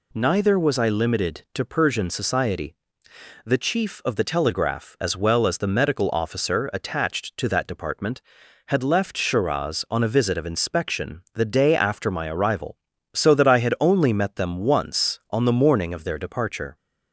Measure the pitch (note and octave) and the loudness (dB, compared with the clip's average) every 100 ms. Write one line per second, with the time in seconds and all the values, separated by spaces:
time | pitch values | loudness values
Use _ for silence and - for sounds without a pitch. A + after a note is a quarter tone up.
0 | _ A2+ B2 F#3+ G3+ G3 D#3 B2+ A2+ G#2 | _ -2 2 2 4 4 2 2 2 2
1 | A#2+ A#2 F2 D#2+ _ - B2 - D#3 A2+ | 2 2 0 -4 _ -6 -4 2 2 2
2 | F2+ - G2+ B2+ B2 F2+ D2+ _ _ _ | -2 -4 -2 0 0 -2 -6 _ _ _
3 | _ - - - A2+ C3 - A3+ G#3+ - | _ -20 -20 -20 -2 0 0 -2 -4 -4
4 | - G#2+ A2 E3+ C#3 F#2+ D2 C#2 - _ | -6 -2 -2 2 0 2 -2 -2 -14 _
5 | F2 F2+ G#2 A#2+ G#2 - G2 G#2 C#3 - | -6 0 2 2 2 0 -2 0 0 0
6 | G2 E2 E2 - - F#2+ C3+ - - D3+ | 0 0 -4 -6 -2 -2 -2 -8 -6 -4
7 | G#2+ - - - A#2+ F#2 - F2 D#2 - | -4 -4 -12 -6 -2 -2 -4 -8 -6 -4
8 | G2+ C3 _ _ - _ - C#3 C3 F3 | -6 -6 _ _ -20 _ -4 -2 0 0
9 | F#3+ - - B2 F2 C#2+ C#2+ D#2+ - A#2 | 0 -6 0 0 0 -2 -4 -8 -4 0
10 | A2+ C3 G2+ E2 E2 E2 - E3+ E3+ - | 2 2 2 -2 -4 -6 -4 -4 -4 -6
11 | D#2+ D#2+ _ G#2+ A2+ A#2+ C#3+ E3 G2+ G#2 | -8 -12 _ -4 0 2 4 4 0 -2
12 | A2 F2+ D#2+ E2 G#2 G2 D2+ - _ _ | -4 -4 -4 -2 0 -2 -6 -14 _ _
13 | _ - D#3+ C#3+ C#3 B2 A#2+ A#2+ D#3 G3 | _ 2 4 6 6 6 2 2 2 4
14 | C#3+ G#2 G2+ - F2+ F2+ A2 C#3 C2+ - | 4 2 -2 -2 -4 -2 0 0 0 -4
15 | - - _ A2 A#2+ A#2+ C#3+ B2 E2+ E2+ | -4 -6 _ 0 2 4 4 4 0 -4
16 | D#2+ D#2 F2 - A2 - C#2+ - _ _ | -6 -6 -6 -6 -6 -6 -12 -12 _ _
17 | _ | _